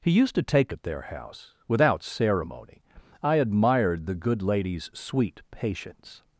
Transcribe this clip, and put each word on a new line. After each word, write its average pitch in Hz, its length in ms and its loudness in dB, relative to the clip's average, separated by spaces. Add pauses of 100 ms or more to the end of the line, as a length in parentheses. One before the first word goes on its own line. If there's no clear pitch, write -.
He 170 80 2
used 240 240 4
to 170 80 0
take 139 300 2
at - 120 -10
their 76 200 -6
house - 500 -14 (140)
without 117 360 2
ceremony. 82 800 -4 (400)
I 156 140 2
admired 107 680 2
the 92 100 -4
good 110 260 -2
lady's 92 520 -2
sweet - 480 -4 (100)
patience. - 720 -10 (160)